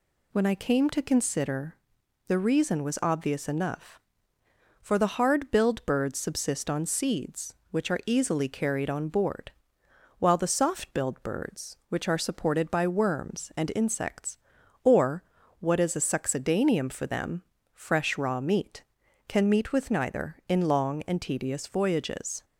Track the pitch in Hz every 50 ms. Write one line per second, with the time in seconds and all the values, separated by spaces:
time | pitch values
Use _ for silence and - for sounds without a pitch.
0 | _ _ _ _ _ _ _ 208 190 196 196 190 - - 247 254 277 294 - 302
1 | 269 - 269 247 - - - 160 139 139 135 135 139 160 - _ _ _ _ _
2 | _ _ _ _ _ - 185 185 185 226 262 294 302 - 180 151 143 143 147 -
3 | - 170 160 160 - 147 143 139 - - 147 160 185 165 117 - - - - -
4 | _ _ _ _ _ _ _ _ _ _ _ _ _ _ _ _ _ - 208 202
5 | 214 202 - - 240 262 285 302 277 - - 214 220 233 233 - - - 143 139
6 | 139 139 - - - 185 151 - - - 139 - - - 147 147 165 - - -
7 | 277 269 233 147 - - - - - - - _ _ _ - 160 - - 180 -
8 | - - 233 262 262 - 165 147 139 135 - - 156 143 139 139 139 143 139 147
9 | 151 156 - 202 196 156 - - - - _ _ _ _ _ _ _ _ _ _
10 | _ _ _ _ - 180 175 175 185 175 - - 269 311 381 - - _ _ 139
11 | 135 131 - - _ 113 - - - - - - - - - _ _ _ 180 170
12 | - 190 165 165 - - 175 - - 160 151 160 165 160 - 170 175 180 180 196
13 | 220 202 160 135 - - - - - - - - 160 - - 214 226 220 - -
14 | - - - - - - - _ _ _ _ _ _ _ _ _ _ 254 254 185
15 | 135 131 147 180 _ _ _ _ _ _ _ _ - 165 170 175 175 165 - 156
16 | - - - 156 - - - 135 135 160 160 196 262 302 233 156 131 131 - -
17 | 139 127 - 120 - - 165 180 _ _ _ _ _ _ _ _ - - 170 156
18 | 151 - - - 139 127 127 127 131 156 202 196 - _ - - _ _ _ _
19 | _ _ _ _ _ - - 208 202 202 208 214 226 - - 269 269 - 226 156
20 | 131 - - 69 76 151 160 - _ - 185 180 180 160 143 139 135 135 143 151
21 | - - 180 170 - - 139 127 131 131 131 143 - - - 190 196 196 175 156
22 | 139 - - - - - - - _ _ _